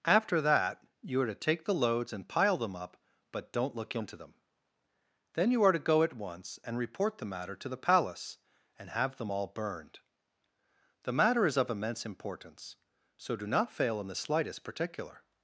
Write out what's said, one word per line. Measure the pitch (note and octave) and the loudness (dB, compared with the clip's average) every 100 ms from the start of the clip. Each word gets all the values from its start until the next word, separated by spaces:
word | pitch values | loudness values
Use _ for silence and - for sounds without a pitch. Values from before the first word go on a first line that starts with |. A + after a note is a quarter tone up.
After | - G#3 - E3 | 6 4 4 0
that, | D3 C#3 F#2 G2+ _ _ | 4 4 2 -4 _ _
you | F#3 C3 | -2 0
are | B2 | 0
to | |
take | G2+ - E3+ | 0 0 0
the | - | 0
loads | F3+ A#2+ A#2 A#2 | 2 2 2 -2
and | G#2+ F#2 | -6 -2
pile | D#3 G3+ E3+ | 2 2 2
them | A2 | -2
up, | F2+ F2+ - _ _ _ | -4 -10 -12 _ _ _
but | G#2+ - | -8 -4
don't | B2 C3 | -2 -2
look | A#2 A2+ | -4 -4
into | A#2 G#2+ E2 | -4 -6 -10
them. | D2+ _ _ _ _ _ _ _ _ _ _ | -16 _ _ _ _ _ _ _ _ _ _
Then | - G#3+ | 0 2
you | B3 | 6
are | G3 | 6
to | E3+ | 6
go | C#3+ D#3+ | 4 4
at | D#3+ | 4
once | A#2+ G2+ E2+ - - | 0 -8 -8 -12 -12
and | - A#2+ | -4 -2
report | A#2 - G#3 - | -4 0 -2 -2
the | |
matter | G#2+ F#2 F2+ | -6 -6 -6
to | G2 - | -8 -8
the | B2+ | -4
Palace | - F3+ G#2 F2 - - _ _ _ _ | 4 4 4 -6 -14 -14 _ _ _ _
and | G2 | -6
have | A2 C3+ C3+ | -2 -2 -2
them | A2 | -2
all | G2 G2 | -2 -2
burned. | A2+ G#2+ F2 D2+ - _ _ _ _ _ _ _ _ _ _ | -4 -4 -6 -12 -20 _ _ _ _ _ _ _ _ _ _
The | - | -4
matter | B2+ G3+ A#3+ F3+ | 2 2 4 2
is | C3+ | 2
of | B2 | 0
immense | G#2 A2 A#2+ A2 | 0 -2 -4 -8
importance, | F#2+ G#2 F2+ E2+ - - - _ _ _ _ | -8 -8 -8 -12 -16 -18 -18 _ _ _ _
so | - A2+ | -6 -4
do | G#2 | 0
not | C#3+ A#3 | 0 0
fail | - B2+ G#2+ | 0 0 0
in | G2 | -4
the | F#2 | -8
slightest | - D#3 A2+ - | -2 0 0 -6
particular." | - - F3 - E2+ - _ _ | -12 -6 -6 -6 -10 -14 _ _